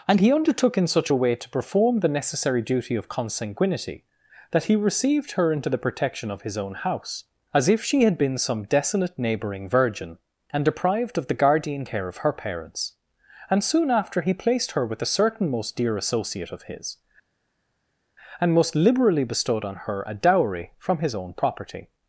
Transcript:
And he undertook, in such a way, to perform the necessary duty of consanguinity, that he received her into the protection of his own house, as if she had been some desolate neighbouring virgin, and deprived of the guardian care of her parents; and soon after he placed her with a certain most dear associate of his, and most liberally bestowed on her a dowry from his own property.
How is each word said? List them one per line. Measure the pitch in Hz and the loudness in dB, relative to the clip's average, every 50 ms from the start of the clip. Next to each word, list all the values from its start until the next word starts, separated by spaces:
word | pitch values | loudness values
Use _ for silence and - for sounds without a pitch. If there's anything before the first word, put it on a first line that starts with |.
| - | 2
And | - 202 190 | 4 4 6
he | 185 233 277 | 6 6 6
undertook, | 311 311 320 269 - - 240 - | 4 2 0 2 4 2 2 4
in | 196 180 | 2 0
such | 160 - 165 156 - | 2 2 0 2 2
a | 143 | 2
way, | 123 127 123 120 | 4 4 2 2
to | - - - | 0 -4 -4
perform | - 131 - - - 196 220 247 247 220 | -4 -4 -4 0 2 2 4 4 2 2
the | 175 156 | 2 2
necessary | 143 143 - - - - - 147 127 120 | 0 0 -4 -4 -6 -2 -2 0 0 0
duty | 113 - 131 127 113 - 123 | 0 0 -2 -2 0 -2 -4
of | 107 - _ | -4 -4 _
consanguinity, | - - 120 110 - - 117 107 98 - 185 196 170 - - - 76 78 _ _ _ _ _ _ - - - _ | -6 -6 -6 -4 -6 -6 -6 -8 -2 0 0 0 0 -4 -6 -8 -10 -12 _ _ _ _ _ _ -20 -20 -12 _
that | - 165 - | -2 0 2
he | - 214 | 4 2
received | 214 208 208 - - - 269 294 294 269 - | 4 4 2 0 2 0 0 0 -2 -4 -4
her | - - 175 160 | -2 0 2 2
into | 156 147 131 143 | 2 0 0 -2
the | 131 120 | -2 0
protection | - 127 - - 143 131 - - - 107 | -2 -4 -2 0 -2 -2 -2 -6 -6 -6
of | 101 92 | -8 -6
his | - 110 98 104 | -6 -6 -4 -4
own | 98 98 95 | -6 -6 -8
house, | - - 185 160 104 - - - - - _ _ _ _ _ - | -6 -4 -4 -4 -4 -6 -10 -12 -12 -14 _ _ _ _ _ 0
as | 143 131 156 | 2 4 4
if | 214 220 - | 2 2 2
she | - - 277 240 | 0 4 4 4
had | 220 175 - | 4 4 2
been | 147 135 131 123 | 0 0 0 -2
some | - - 120 107 104 | -2 -2 -2 -4 -2
desolate | - 143 143 139 - - 196 180 175 _ - | 2 2 2 2 2 0 0 -2 -2 _ -4
neighbouring | 123 113 113 110 - 104 98 95 98 92 | -2 -2 -2 -2 -4 -6 -6 -8 -4 0
virgin, | 123 127 131 117 101 - 92 82 85 _ _ _ _ _ _ _ | 2 2 2 2 0 -6 -10 -12 -12 _ _ _ _ _ _ _
and | - 147 143 | -4 0 0
deprived | 156 156 - - 180 196 226 247 220 - - | 0 0 0 0 0 0 0 -2 -2 -4 -6
of | 143 - | -4 -2
the | 139 | 0
guardian | - 139 139 151 160 156 151 143 139 131 | 2 4 4 4 2 0 -4 -6 -6 -6
care | - - 104 95 90 | -6 -4 -4 -4 -6
of | - - | -8 -2
her | - 143 | -2 -2
parents; | 131 - - 107 90 85 80 76 _ - - - _ _ _ _ _ _ _ _ - - - - | -2 -2 -8 -8 -6 -6 -10 -10 _ -8 -8 -8 _ _ _ _ _ _ _ _ -20 -20 -4 0
and | 196 202 - | 0 0 2
soon | - - 330 330 277 | 2 2 2 2 4
after | 247 220 196 - - 185 | 2 0 0 0 -4 -2
he | 143 180 | 0 0
placed | 185 - - 226 247 247 - - | -2 0 0 0 0 0 -2 -2
her | - 147 127 | -2 -2 -2
with | 110 - - | -2 -2 -4
a | 127 - | -2 -2
certain | - - - 226 - - 196 151 | 0 2 0 0 0 -2 -2 -2
most | 127 113 104 - - | 0 -2 -4 -6 -4
dear | - 120 117 110 | -2 -2 0 0
associate | 101 - - - 113 98 - - 92 85 - | -2 -2 -2 -2 -2 -4 -4 -6 -6 -8 -8
of | 87 - | -10 -14
his, | - - - 80 - - - _ _ _ _ _ _ _ _ _ _ _ _ _ _ _ _ _ _ _ _ _ _ _ _ _ - - - - | -12 -14 -14 -10 -10 -12 -12 _ _ _ _ _ _ _ _ _ _ _ _ _ _ _ _ _ _ _ _ _ _ _ _ _ -20 -20 -4 0
and | 180 175 165 | 2 4 4
most | 165 160 - - | 4 2 2 2
liberally | 151 165 226 254 262 254 220 175 147 131 | 4 4 4 4 4 4 4 4 2 0
bestowed | 113 127 - - - 117 107 104 | 0 -2 -4 0 0 -2 -2 -2
on | 101 95 | -6 -10
her | 92 - - 104 98 98 | -8 -6 -6 -6 -6 -6
a | 107 107 | -8 -8
dowry | 104 - 175 190 185 143 104 92 87 85 - _ _ | 2 4 4 4 4 2 0 -2 -6 -8 -10 _ _
from | - - 185 143 | -2 -2 -2 0
his | 170 143 110 | -2 -4 -4
own | 98 92 90 90 | -4 -8 -8 -6
property. | - - 127 - - 98 - - 90 85 _ _ _ _ | -2 -2 -2 -2 -4 -12 -12 -12 -14 -14 _ _ _ _